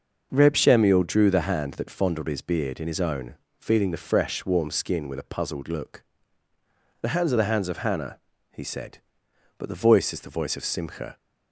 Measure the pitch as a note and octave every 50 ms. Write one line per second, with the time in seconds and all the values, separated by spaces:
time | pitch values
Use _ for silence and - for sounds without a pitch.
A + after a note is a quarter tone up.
0 | _ _ _ _ _ _ - C3+ C#3+ D3 C#3+ - - D3 B2+ A2+ A2 G2 F#2+ F#2
1 | F2+ E2+ - A2 G#2+ G2+ F2+ F2 D#2 F#2+ F#2 D#2 D2 C#2 C2+ - D2+ - - -
2 | G2 F#2 E2+ D2+ D2 D#2 D2 C2+ - - E2+ E2 C#2+ C2+ C2 - D#2+ E2 D#2+ E2+
3 | F2+ E2 D2 C2+ B1 A#1+ - _ _ _ _ _ - - A2+ A2 G2+ F#2+ E2+ D#2
4 | - - A2 G2+ E2+ - - - - F#2+ F2+ F2 D#2 D2+ - - - - F#2 E2
5 | D2 C#2 C2+ C2 - _ - - E2+ D#2 D#2 C#2+ C#2 D#2+ E2 D#2 C2+ _ - -
6 | _ _ _ _ _ _ _ _ _ _ _ _ _ _ _ _ _ _ _ _
7 | - A#2 B2 F3 F3+ D#3 B2+ A2+ G#2 G2+ A2+ G#2+ F#2+ F2 F2+ - - A2+ G2 E2
8 | C#2 A#1 - _ _ _ _ _ _ _ _ - C#2 - - C2 A#1+ A1+ - -
9 | _ _ _ _ _ _ _ _ _ _ _ _ - - G2 F2 G#2+ A2+ A2+ G2
10 | - - - D#2 - - - E2 D#2 D2 - C#2+ - - - F2 E2+ D#2+ - -
11 | A1+ A1+ - _ _ _ _ _ _ _